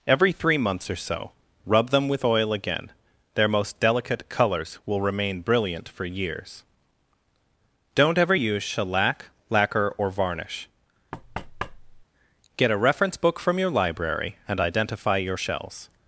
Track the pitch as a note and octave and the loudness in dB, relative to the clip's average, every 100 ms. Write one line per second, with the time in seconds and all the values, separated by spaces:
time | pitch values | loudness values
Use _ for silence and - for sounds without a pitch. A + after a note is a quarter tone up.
0 | - C#3 F#3 - D#3+ D3+ A2 F#2 - F2+ | 2 4 4 2 0 2 2 -2 -4 -8
1 | - E2+ - _ _ _ - G#2+ B2 C#3 | -4 -6 -8 _ _ _ 2 2 4 0
2 | C#3 C#3 B2 A2+ A2 G#2 F#2 E2 - _ | 2 0 2 2 0 -2 -4 -6 -8 _
3 | _ _ _ - G#2+ G#2+ G2+ - A2+ A#2+ | _ _ _ 2 4 4 0 2 2 2
4 | - A#2+ - - A2+ F2 D#2+ - - G2+ | -2 -8 -6 2 2 2 -4 -10 -4 0
5 | G2 G2 G2+ F#2 E2+ A#2+ G2+ E2 - - | 0 0 -2 -4 0 2 2 -4 -10 -8
6 | F2+ F#2 F2+ - - - _ _ _ _ | -8 -4 -6 -6 -12 -20 _ _ _ _
7 | _ _ _ _ _ _ _ _ _ - | _ _ _ _ _ _ _ _ _ 2
8 | D3+ E3+ F3 F#3+ A2+ G#2 - - F#2+ F#2 | 4 4 2 2 0 -2 -4 -4 -2 0
9 | G#2+ - - _ _ G#2+ G#2 A2 G2+ - | 0 -2 -14 _ _ 2 2 2 0 0
10 | G2 G2 F#2 E2 - - - _ _ _ | -2 0 -2 -2 -8 -12 -14 _ _ _
11 | _ - - - - - - - - - | _ -16 -12 -12 -12 -10 -12 -12 -18 -20
12 | - _ _ _ _ - B2 G#2 B2 D3 | -20 _ _ _ _ 0 2 4 2 2
13 | G3 - E3+ - - F3+ F#3 B2+ F2+ E2 | -2 2 0 2 -2 0 0 2 0 -2
14 | E2 D2+ E2 - - G#2 F2 G2+ A2 A2 | -4 -2 -6 -10 -6 0 0 0 -2 -2
15 | A2 G2 F#2 F#2 - D#2+ - - - _ | 0 0 0 -4 -4 -6 -8 -16 -20 _